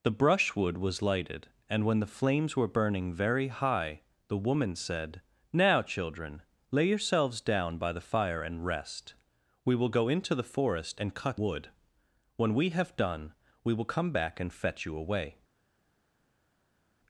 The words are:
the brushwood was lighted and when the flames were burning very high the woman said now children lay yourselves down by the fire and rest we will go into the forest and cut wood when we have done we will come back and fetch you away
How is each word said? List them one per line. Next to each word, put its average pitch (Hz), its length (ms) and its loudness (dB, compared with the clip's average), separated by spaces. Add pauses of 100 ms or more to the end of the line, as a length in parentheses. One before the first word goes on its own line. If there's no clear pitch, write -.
the 120 80 4
brushwood 104 680 4
was 95 240 0
lighted 90 460 -2 (200)
and 107 160 2
when 110 140 4
the 104 140 -2
flames 143 420 0
were 120 120 2
burning 95 460 0
very 117 360 0
high 104 520 -2 (280)
the 104 80 -2
woman 113 380 0
said 80 460 -6 (320)
now 175 300 4
children 80 580 -6 (300)
lay 151 160 2
yourselves 165 520 0
down 87 380 0
by 87 140 -2
the 82 160 -8
fire 92 340 0
and 82 240 -6
rest - 480 -6 (500)
we 127 120 2
will 120 140 0
go 117 180 2
into 170 260 0
the 123 160 -2
forest 101 520 -2
and 101 180 -2
cut 123 220 -2
wood 87 300 -2 (680)
when 113 180 2
we 165 160 2
have 165 260 -2
done 80 380 -2 (300)
we 117 100 2
will 110 120 -2
come 170 260 -2
back 82 280 -2
and 90 140 -2
fetch - 320 -4
you 80 100 -4
away 80 420 -4 (1700)